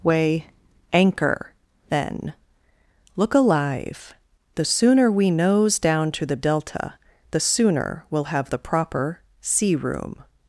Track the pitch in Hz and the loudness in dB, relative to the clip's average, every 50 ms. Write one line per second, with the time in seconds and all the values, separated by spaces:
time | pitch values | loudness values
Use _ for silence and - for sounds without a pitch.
0 | - 165 165 160 160 156 160 165 - - _ _ _ _ _ _ _ _ - 175 | 2 2 2 2 2 0 0 -2 -6 -12 _ _ _ _ _ _ _ _ 2 4
1 | 190 190 180 - 151 139 - - - - _ _ _ _ _ _ _ _ 156 147 | 4 4 2 0 -2 -2 -2 -4 -6 -18 _ _ _ _ _ _ _ _ -4 -4
2 | - - - - - 156 - _ _ _ _ _ _ _ _ _ _ _ _ _ | -4 -4 -8 -10 -10 -12 -14 _ _ _ _ _ _ _ _ _ _ _ _ _
3 | _ _ _ - 202 220 - 277 262 233 165 147 143 143 135 - - - - - | _ _ _ -2 -2 2 4 4 4 4 2 2 0 -2 -4 -6 -8 -10 -12 -14
4 | - - - _ _ _ _ _ _ _ _ - 156 - - - 226 240 262 262 | -18 -20 -20 _ _ _ _ _ _ _ _ -6 -4 -2 0 2 4 6 6 6
5 | 254 233 202 202 196 190 170 160 170 190 202 208 214 214 202 - - 160 160 156 | 4 4 2 2 2 2 2 2 2 2 4 2 2 2 0 0 0 0 2 2
6 | 156 156 147 - 160 147 143 123 135 151 151 156 151 - - - - - - _ | -2 -2 -4 -6 -4 -4 -4 -2 0 0 0 0 -4 -8 -10 -10 -10 -10 -12 _
7 | _ _ _ _ _ _ - 160 - - - - 233 214 170 135 - 50 - 160 | _ _ _ _ _ _ -4 -2 -2 -2 0 2 2 2 2 0 -2 -4 -8 -12
8 | - _ 156 151 143 147 160 139 135 - 139 120 - - - 165 160 - - 139 | -10 _ -4 -4 -4 -2 -4 -4 -4 -4 -6 -8 -4 -4 -2 -2 -2 -4 -4 -6
9 | 131 151 175 _ _ _ _ _ - - - - 220 202 170 131 131 123 - - | -6 -6 -8 _ _ _ _ _ -8 -4 -2 -2 0 0 0 0 -2 -6 -6 -6
10 | - - - - - _ _ _ _ | -8 -10 -14 -16 -20 _ _ _ _